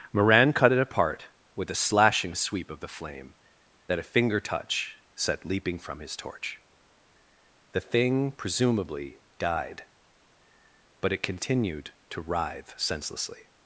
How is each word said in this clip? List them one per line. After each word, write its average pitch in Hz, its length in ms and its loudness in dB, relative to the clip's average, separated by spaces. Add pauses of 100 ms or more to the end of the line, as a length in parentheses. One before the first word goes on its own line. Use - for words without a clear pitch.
(120)
Moran 110 400 8
cut 127 200 6
it 127 60 4
apart 95 500 0 (280)
with 92 140 -6
a 87 60 -6
slashing 104 580 4
sweep - 360 -6
of 76 100 -12
the 76 80 -12
flame 69 480 -14 (520)
that 90 100 0
a 82 40 -6
finger 113 380 0
touch - 560 -6 (180)
set - 300 -4
leaping 90 340 -4
from 76 220 -12
his - 160 -12
torch. - 420 -12 (1120)
The 95 80 -2
thing 131 520 0
presumably 90 840 -2 (200)
died, 80 460 -4 (1160)
but 95 120 0
it - 100 -4
continued 92 720 -4 (180)
to - 100 -10
writhe 78 580 -6
senselessly. - 680 -8 (180)